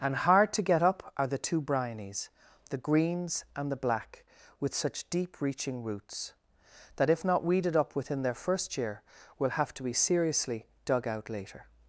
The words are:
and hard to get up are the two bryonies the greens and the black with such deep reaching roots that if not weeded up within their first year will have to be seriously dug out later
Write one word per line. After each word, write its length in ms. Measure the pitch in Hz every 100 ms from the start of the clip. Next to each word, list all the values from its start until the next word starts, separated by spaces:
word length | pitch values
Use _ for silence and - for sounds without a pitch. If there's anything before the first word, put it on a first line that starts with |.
and 120 | 135
hard 360 | 135 170 190 214
to 100 | -
get 180 | 185 165
up 320 | 175 190 -
are 120 | - 135
the 100 | 135
two 240 | - 160
bryonies 680 | 139 135 123 110 98 101 - _ - - -
the 60 | 131
greens 680 | 147 151 165 175 175 - -
and 160 | - 143
the 40 |
black 500 | 131 127 110 - - _ - - _
with 140 | 139
such 360 | - 143 - -
deep 280 | 175 180 -
reaching 420 | 139 135 - 127
roots 500 | 113 101 _ - - _ _ _ _ - - -
that 140 | 139
if 140 | 165
not 200 | 185 180
weeded 320 | 170 185 175 156
up 200 | 143 143
within 260 | 131 139
their 120 | 131
first 440 | 120 - 185 - -
year 240 | 113 104 _ - - _
will 120 | 131
have 240 | 139 143
to 100 | -
be 80 | 127
seriously 760 | 117 - 175 165 147 - 113 - _ -
dug 200 | 127 120
out 220 | 110 -
later 380 | 107 95 - - _